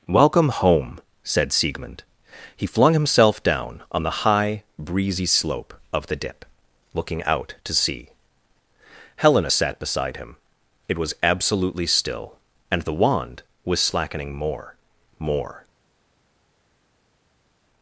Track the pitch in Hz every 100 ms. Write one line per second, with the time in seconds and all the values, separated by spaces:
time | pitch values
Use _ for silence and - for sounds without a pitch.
0 | - 90 147 175 151 - 92 80 62 64
1 | _ _ - - 69 - 78 69 60 -
2 | - _ _ - - - 98 - 143 160
3 | 151 - 110 - 98 71 58 - - 85
4 | 80 - 107 104 104 107 _ - 73 92
5 | 98 92 90 - 80 64 - - - 76
6 | - 73 60 - - _ _ _ _ 85
7 | - 80 80 73 - - - 76 - 62
8 | - _ _ _ _ _ _ _ - -
9 | - - 151 123 73 - 73 - 76 -
10 | 67 65 60 65 _ _ _ _ - 87
11 | 78 - 85 90 - 101 92 87 85 -
12 | - 60 - - _ _ _ 90 80 78
13 | 117 107 62 - _ _ 87 87 - 87
14 | 78 78 71 71 76 69 - - _ _
15 | _ _ 78 73 62 - _ _ _ _
16 | _ _ _ _ _ _ _ _ _ _
17 | _ _ _ _ _ _ _ _